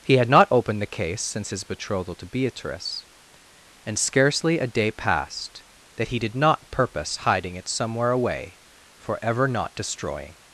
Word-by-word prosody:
He 135 - +6
had 120 -1 +3
not 155 +9 +10
opened 110 -4 +2
the 105 - -2
case - - -4
since 105 -2 -4
his 100 0 -5
betrothal 95 -4 -6
to 90 - -14
Beatrice, 125 +6 -5 0.8
and 110 -1 -3
scarcely 145 +5 +4
a 130 - -1
day 110 -2 +1
passed - - -3 0.3
that 115 - -2
he 125 - -2
did 115 -1 -4
not 155 +4 +3
purpose - - -1
hiding 90 0 0
it 90 - -12
somewhere 115 +1 0
away 125 -1 -2 0.4
for - - -6
ever 115 +4 +2
not 120 -5 -3
destroying. - - -6
115 Hz, 165 wpm, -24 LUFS, 105-130 Hz, 0.8 s, not